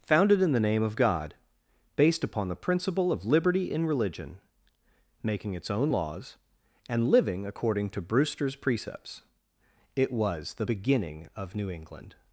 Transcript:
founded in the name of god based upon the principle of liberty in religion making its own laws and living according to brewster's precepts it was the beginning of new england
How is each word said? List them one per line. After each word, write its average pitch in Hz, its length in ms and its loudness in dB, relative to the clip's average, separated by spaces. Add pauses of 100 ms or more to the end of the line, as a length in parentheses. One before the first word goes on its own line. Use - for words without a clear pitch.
founded 202 380 6
in 180 100 4
the 123 80 4
name 107 220 4
of 110 140 0
god 87 400 0 (600)
based 160 280 2
upon 101 240 -2
the 90 80 -2
principle 180 560 -2
of 95 140 -4
liberty 170 460 2
in 165 140 -2
religion 92 560 -4 (800)
making 104 320 -2
its 87 160 -8
own 127 240 0
laws 85 460 -4 (500)
and 117 240 0
living 104 340 2
according 101 460 -2
to 98 100 -4
brewster's 135 540 0
precepts - 680 -6 (720)
it 131 160 2
was 98 420 -2
the 107 120 -4
beginning 98 760 -2
of 95 180 -10
new 104 160 -2
england 78 460 -12 (160)